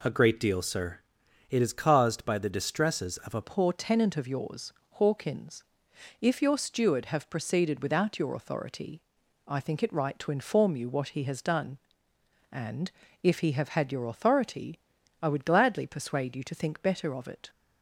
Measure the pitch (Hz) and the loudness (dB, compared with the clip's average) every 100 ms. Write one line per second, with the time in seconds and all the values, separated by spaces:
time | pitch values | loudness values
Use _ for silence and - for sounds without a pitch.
0 | 123 110 117 113 110 92 - 98 90 - | -2 6 6 6 0 0 -2 -4 -4 -8
1 | _ _ _ _ _ 127 120 - 156 143 | _ _ _ _ _ 0 0 2 6 6
2 | 117 107 - 104 101 95 - - 156 - | 6 0 -2 -2 0 -2 -4 0 0 0
3 | 90 - - 113 - - 180 175 - 226 | -6 -8 -6 -8 -4 0 0 0 0 2
4 | 220 160 127 131 - - - _ _ - | 2 0 -4 -6 -6 -10 -14 _ _ 2
5 | 208 208 160 - - - _ _ _ - | 2 2 -6 -8 -12 -18 _ _ _ -20
6 | - - 233 254 285 285 - - 220 131 | -20 0 0 4 2 2 -2 0 2 2
7 | - 151 - 165 - 180 165 135 131 156 | 0 -4 -4 -6 0 2 2 0 0 0
8 | 208 - 143 123 - - - - - 160 | 0 -2 -4 -4 -6 -8 -6 -10 -12 -12
9 | _ _ _ _ - 143 147 151 226 160 | _ _ _ _ -6 -4 -2 -2 0 0
10 | 139 - - 139 - 214 208 139 123 139 | -2 -4 -6 -6 2 4 4 0 -2 -4
11 | 139 151 131 131 - 165 - 139 _ _ | -2 -4 -4 -4 0 -2 -2 -12 _ _
12 | _ _ _ _ _ 135 113 120 185 _ | _ _ _ _ _ -10 -8 -6 -8 _
13 | - _ 180 165 165 135 143 - 135 135 | -20 _ 2 4 0 0 0 0 0 -2
14 | 117 - 220 277 226 - 120 165 _ _ | -6 0 4 4 0 -6 -12 -14 _ _
15 | _ _ 160 143 147 180 254 185 131 156 | _ _ -2 0 4 6 6 2 -8 -8
16 | - 143 131 127 - - 160 151 190 185 | -4 -4 -2 -6 -10 -4 -4 -2 -2 -2
17 | 160 127 - - - _ _ _ | -4 -6 -10 -16 -20 _ _ _